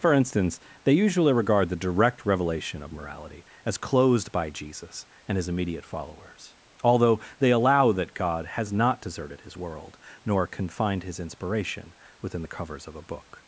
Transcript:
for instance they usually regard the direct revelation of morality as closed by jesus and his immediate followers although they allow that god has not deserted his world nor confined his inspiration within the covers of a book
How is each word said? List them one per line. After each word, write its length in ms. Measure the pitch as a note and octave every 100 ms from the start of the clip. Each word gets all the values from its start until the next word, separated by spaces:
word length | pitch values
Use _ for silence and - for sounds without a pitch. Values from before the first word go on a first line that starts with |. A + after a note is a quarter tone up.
for 120 | F3
instance 460 | C#3+ B2+ G#2+ F2+ - - -
they 100 | -
usually 380 | D#3 G#3 F3 D#3
regard 380 | B2 G#2+ G#2 F2+
the 60 |
direct 500 | F2 F#2 F2+ A#2 -
revelation 560 | G2+ F#2+ E2+ D#2+ - D#2
of 100 | D2
morality 540 | D2+ D2 D2 D#2 - - -
as 120 | A2+ -
closed 540 | - C3 C3 A#2+ -
by 180 | F2+ D#2+
jesus 560 | - D2+ D2+ E2+ - - - -
and 80 |
his 120 | G2 F2
immediate 380 | F2 F2+ E2
followers 720 | - D#2+ C#2+ D#2 - - - _ _ _
although 340 | A#2+ B2 A#2 A2 - -
they 120 | B2+
allow 400 | A#2+ B2 C#3 B2+
that 220 | F#2 E2
god 320 | - F2+ E2
has 260 | E2 - G#2
not 300 | G2+ A#2+ -
deserted 400 | - E2+ D2 C#2+
his 160 | -
world 440 | F2+ F2 D#2 - - - -
nor 240 | A2 G2 F2
confined 560 | - F#2 - G#2+ G2
his 160 | F2+ E2+
inspiration 760 | E2 - F2 G#2+ F#2 - E2+ - - _
within 220 | G#2 E2+
the 80 | D#2+
covers 400 | - E2 C#2 -
of 80 | D#2
a 60 |
book 400 | E2 D#2 - -